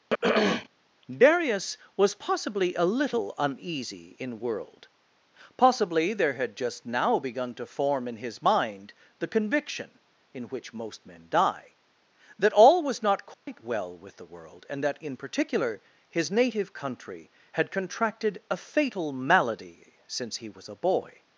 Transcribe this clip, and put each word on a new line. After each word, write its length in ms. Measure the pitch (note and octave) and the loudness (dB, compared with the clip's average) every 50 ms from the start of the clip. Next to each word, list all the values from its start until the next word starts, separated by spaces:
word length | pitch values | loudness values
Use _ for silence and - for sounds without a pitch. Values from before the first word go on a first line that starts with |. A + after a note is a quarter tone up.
| _ _ - - - A3+ G#3 G#3+ G#3+ G3 - - - - _ _ _ _ _ _ _ - | _ _ -2 0 2 2 4 4 2 2 0 -2 -6 -14 _ _ _ _ _ _ _ -14
Darius 680 | B2+ C3 A#3 D4 E4 F4+ E4+ C#4 G#3+ F#3+ - - - - - - _ | 4 6 6 6 6 4 0 0 -2 -2 -4 -8 -12 -14 -16 -12 _
was 180 | - G3 G3 - | 2 2 2 2
possibly 580 | _ - - F#4+ - - C#4+ F#3+ G3+ F#3 F3+ - | _ -4 -2 -2 -2 -2 -6 -2 0 0 0 2
a 100 | F3 F3 | 0 0
little 480 | F3 G#3+ C4 D4 B3+ - - G2+ G2 - | 2 2 0 -2 0 -2 -4 -4 -4 -4
uneasy 800 | - C#3+ C#3+ C3+ A2 F3 F#3 E3 C#3 A#2 - G2+ F2 E2+ F2 - _ | -2 -2 -2 -2 -6 -8 -8 -8 -8 -8 -8 -12 -14 -16 -20 -12 _
in 200 | C3 B2+ A#2+ G#2 | -10 -10 -8 -6
world. 480 | A2+ A#2+ A2 F#2+ D#2 - - _ - _ _ _ _ _ _ _ _ _ _ - - - _ | -4 -4 -4 -4 -6 -10 -16 _ -20 _ _ _ _ _ _ _ _ _ _ -20 -20 -20 _
Possibly 560 | - A#3+ B3+ A#3+ - G#3+ F3 E3+ D#3+ D#3+ F#3 A3+ | 4 4 4 6 4 -2 2 2 2 2 2 0
there 200 | G3 F3 D3 B2+ | 0 0 0 2
had 220 | B2+ C3 A2+ G2+ | -2 -4 -4 -2
just 300 | - B2+ A#2+ - - _ | -4 -4 -4 -4 -8 _
now 340 | A#2+ A#2 B2 D#3 A3+ A#3+ E3+ | -4 -2 0 2 2 2 0
begun 340 | C3 B2+ A2 B2+ B2+ B2 A2+ | -2 -4 -4 -4 -6 -6 -6
to 100 | - A#2+ | -10 -12
form 420 | - - - C#3 C#3 C#3+ C3+ B2 | -10 -4 -2 0 0 0 0 -2
in 80 | B2 A#2 | -6 -8
his 240 | G#2 A#2+ A#2+ G#2+ - | -8 -8 -10 -10 0
mind 520 | D3 F3+ A3 F#3+ C3+ A2+ G2+ G2 G2+ G#2 - _ - _ _ _ | 0 2 2 2 0 -2 -6 -12 -16 -20 -20 _ -20 _ _ _
the 80 | E3+ | -10
conviction, 720 | E3 - A3 G#3+ G#3 C4+ D4 D4 - - - A2+ - _ _ _ _ _ _ _ _ _ | -2 -2 -2 -2 0 -2 -2 -2 -4 -10 -10 -12 -14 _ _ _ _ _ _ _ _ _
in 100 | C3+ A#2+ | -12 -10
which 300 | G#2+ C3 A#2+ - - - | -8 -10 -10 -10 -10 -12
most 320 | A2 A#2 G#2+ - - _ | -10 -10 -10 -12 -16 _
men 220 | F2+ E2+ E2 E2 E2+ | -20 -20 -20 -10 0
die, 460 | - D#3+ F#3 C#3+ F#2 D#2 - - _ _ _ _ _ _ _ _ _ _ - - - - | 2 4 4 4 0 -4 -16 -20 _ _ _ _ _ _ _ _ _ _ -20 -20 -4 0
that 140 | F3 G#3+ - | 0 4 8
all 280 | G#3 G#3+ C4+ F4 F#4 | 10 10 10 10 6
was 220 | D4+ C#4 A3+ - G#3+ | 2 -2 -4 0 0
not 220 | G#3 G3 - - | 0 0 0 -2
quite 380 | - - _ _ D4 - - A2+ | -18 -20 _ _ -16 -16 -12 -6
well 320 | A#2 A#2+ G#2 F#2 F2+ F2+ | -4 -4 -4 -4 -6 -10
with 200 | E2+ F2 G2 _ | -14 -16 -20 _
the 100 | - F#2 | -18 -18
world, 400 | - E2+ E2+ E2 D#2 - F2+ - - | -16 -16 -16 -16 -18 -20 -20 -12 -10
and 140 | C#3+ C#3 C#3 | -6 -2 -2
that 140 | C#3+ C#3 - | -2 -4 -4
in 140 | D#3+ D3 C3 | -10 -10 -10
particular 680 | - - C3 - - D#4 - - G#3 C#3 A#2+ G#2+ - _ _ _ _ _ _ | -10 -10 -6 -2 -2 -2 0 0 0 0 0 -4 -6 _ _ _ _ _ _
his 220 | - E3+ D#3+ C#3 | -4 -2 -2 0
native 400 | F#3 A3 B3+ B3 - G#3+ F#3+ - | 2 2 2 2 0 -2 -4 -4
country 580 | _ - C#3 C#3 B2 - - - F#2+ E2+ E2 - _ _ _ _ | _ -8 -6 -6 -6 -8 -12 -14 -14 -14 -14 -20 _ _ _ _
had 200 | - - D#3+ - | -2 -2 -2 -2
contracted 680 | - F#3+ F#3 F3+ - - A3+ A3 - _ - G#3+ F3+ - _ _ | -2 -6 -6 -6 -2 -2 -2 -2 -2 _ -4 -4 -4 -4 _ _
a 80 | G3 | -6
fatal 540 | F3+ - - - D4+ D4+ B3 - G3 E3 D3 | -6 -6 -2 0 0 0 2 -2 -4 -4 -4
malady 840 | C3+ B2+ C3 C#3 F3+ F#3 D3 A#2+ G#2+ F2 F#2 F2+ E2 _ - _ _ _ _ | -4 -4 4 4 6 6 6 2 -2 -4 -8 -18 -18 _ -20 _ _ _ _
since 300 | - - - B2+ A2 - | -12 -8 -8 -8 -8 -8
he 100 | - A#2 | -10 -10
was 220 | G#2+ G2 G2 - - | -12 -14 -14 -16 -16
a 60 | G#2 | -12
boy. 480 | _ - F3+ F#3 B2 - - - - _ _ _ | _ 0 2 2 2 0 -4 -20 -20 _ _ _